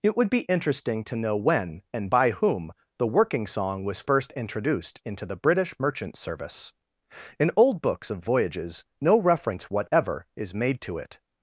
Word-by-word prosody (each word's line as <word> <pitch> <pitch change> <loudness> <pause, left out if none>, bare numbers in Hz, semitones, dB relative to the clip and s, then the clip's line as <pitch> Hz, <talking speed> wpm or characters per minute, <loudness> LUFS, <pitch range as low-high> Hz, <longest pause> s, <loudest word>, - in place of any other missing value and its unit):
It 210 +2 +3
would 245 -4 +3
be 245 - +3
interesting 145 -10 -1
to 120 - -6
know 110 -2 -1
when 95 -4 +1
and 100 -5 -5
by - - +5
whom 85 -3 0 0.3
the 120 - +2
working 115 - +2
song 95 0 -3
was 100 0 -4
first 135 0 +2
introduced 115 -6 -3
into - - -8
the - - -7
British 185 +1 +2
Merchant 140 +1 -2
Service. - - -8 0.7
In 150 +3 +4
old 225 -6 +6
books - - -2
of 95 -5 -6
voyages 85 -1 -1 0.2
no 195 +10 +6
reference 170 - +1
whatever - - 0
is 100 -3 -7
made 125 +4 0
to - - -5
it. - - -13
120 Hz, 175 wpm, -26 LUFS, -, 0.7 s, old